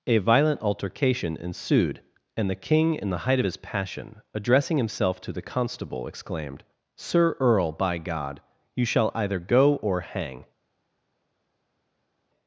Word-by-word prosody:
A 115 -3 +5
violent 135 +9 +4
altercation 105 - -1
ensued: 90 +1 0 0.3
and 105 -4 -1
the 95 - -1
king, 155 - +2
in 100 -9 -4
the 90 +8 -3
height 130 0 +4
of 125 - +2
his - - -2
passion, 105 +1 -6
addressing 130 +9 +3
himself 110 -7 0
to - - -8
the 90 - -7
constable, 120 - -4
exclaimed, 75 -4 -8 0.3
"Sir 170 -1 +2
Earl, 100 -11 +4
by 90 +1 -1
God, 80 -4 -6 0.4
you 125 - +2
shall 115 -2 +2
either 100 -4 -2
go 130 +10 +5
or 100 -8 -1
hang." 80 -8 -7
105 Hz, 140 wpm, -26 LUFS, 90-125 Hz, 0.4 s, A